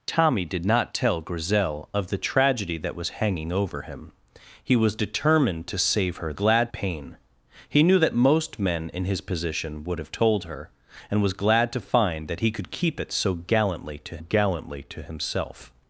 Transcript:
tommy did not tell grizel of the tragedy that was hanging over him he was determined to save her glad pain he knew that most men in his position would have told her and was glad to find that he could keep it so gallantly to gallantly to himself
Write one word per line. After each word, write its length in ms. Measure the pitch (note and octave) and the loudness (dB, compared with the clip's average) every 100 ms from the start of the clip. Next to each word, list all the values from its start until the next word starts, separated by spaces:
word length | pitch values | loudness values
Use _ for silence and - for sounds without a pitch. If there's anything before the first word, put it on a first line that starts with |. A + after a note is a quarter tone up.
| - | 0
tommy 380 | - D#3+ A2+ | 2 4 2
did 200 | E2+ F2+ | 0 -2
not 300 | F2+ A#2 - | 2 2 0
tell 260 | - B2 E2+ | 0 0 0
grizel 680 | D#2+ E2+ E2 G#2 F2 D2+ - | -2 -6 0 0 0 -4 -4
of 140 | G2+ F#2 | -4 -2
the 100 | G2 | -4
tragedy 600 | - C3+ C3+ B2 F2+ E2 | 0 2 2 2 -2 -4
that 160 | E2 | -4
was 260 | - E2+ - | -4 -8 -2
hanging 300 | G#2+ F2 D#2+ | 0 0 0
over 320 | F#2 G2 C#2+ | 0 -2 -4
him 300 | - C2+ D#2+ _ _ - - - | -8 -12 -12 _ _ -20 -20 -18
he 120 | - | 0
was 200 | B2 A2 | 4 4
determined 720 | G#2 G#2 - D3+ D#3+ B2 E2 E2+ | 2 -4 0 2 4 2 0 -6
to 100 | F#2 | -4
save 400 | - G#2+ F#2 F2 | 0 0 0 -2
her 160 | D#2+ | -6
glad 380 | D2 G#2 A#2 A#2+ | 0 2 4 2
pain 460 | - G2 D#2+ C#2+ - _ _ _ - - | -2 -4 -4 -8 -16 _ _ _ -20 0
he 140 | D3 | 4
knew 160 | E3 F#3 | 6 6
that 160 | D#3 A#2+ | 4 4
most 440 | C3 D#3+ - - | 4 4 0 -2
men 300 | F#2+ E2+ D#2+ | 0 0 -2
in 120 | - F#2 | -2 0
his 160 | F#2 | -2
position 600 | - E2+ E2 D#2 D#2 D2+ | -2 -2 -2 -4 -6 -6
would 160 | D#2+ E2 | -4 -6
have 120 | D2+ | -6
told 320 | - A2+ G#2 | 2 2 2
her 260 | E2+ C#2+ D#2 _ _ - - | -4 -10 -12 _ _ -20 -2
and 120 | G#2 | 0
was 120 | G2+ | 0
glad 380 | F#2+ G#2 A2+ A#2+ | 2 2 4 2
to 80 | C3 | -2
find 480 | - B2 G2 D#2+ D#2 | 0 2 2 0 -6
that 140 | E2+ | -2
he 100 | A2+ | 0
could 180 | A2 F#2 | -2 -8
keep 300 | - E3+ - | -2 -2 -2
it 140 | D#2+ | -6
so 220 | - G2+ F2 | -2 -2 -2
gallantly 600 | E2+ A2 G#2 E2+ D#2+ D2+ | 2 2 2 -2 -8 -10
to 180 | - D#2+ | -12 -12
gallantly 640 | E2 G#2 G#2 E2+ - C#2+ | 0 2 2 0 -4 -10
to 180 | - - | -10 -12
himself 720 | D2+ D#2 - G2 D#2+ - - _ | -10 -8 -6 -4 -6 -10 -20 _